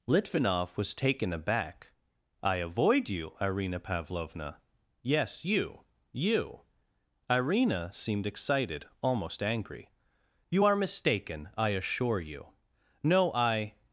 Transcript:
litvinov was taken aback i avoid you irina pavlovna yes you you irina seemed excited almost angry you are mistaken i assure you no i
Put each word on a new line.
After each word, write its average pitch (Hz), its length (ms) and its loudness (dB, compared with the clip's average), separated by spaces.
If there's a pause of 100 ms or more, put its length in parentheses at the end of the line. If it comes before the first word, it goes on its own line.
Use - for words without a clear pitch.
litvinov 123 680 2
was 101 180 -2
taken 135 360 0
aback 85 580 -2 (520)
i 95 140 2
avoid 120 540 2
you 82 300 -4
irina 95 400 0
pavlovna 82 800 -6 (440)
yes 135 420 -2
you 170 360 -2 (300)
you 156 500 -2 (680)
irina 127 640 2
seemed 104 320 -2
excited 104 600 -2 (160)
almost 113 400 -2
angry 110 480 -4 (580)
you 196 160 4
are 202 140 6
mistaken 101 800 -2
i 110 140 2
assure 101 500 0
you 76 300 -10 (520)
no 175 300 4
i 113 420 0 (180)